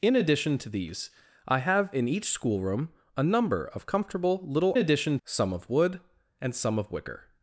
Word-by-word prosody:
In 225 +6 +5
addition 150 - +3
to 115 - -10
these, 95 -6 -6 0.4
I 130 0 +3
have 195 +7 +2
in 125 -3 +1
each 195 - -1
schoolroom 105 - -1 0.2
a 135 - +1
number 225 +7 +2
of - - -12
comfortable 195 -2 0
little 180 +2 +1
addition, 150 - +3
some 95 -2 -1
of 90 +3 -9
wood 175 +8 +2 0.4
and 130 -2 -3
some 115 -3 -1
of 105 -1 -4
wicker. - - -9
150 Hz, 180 wpm, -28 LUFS, 120-190 Hz, 0.4 s, In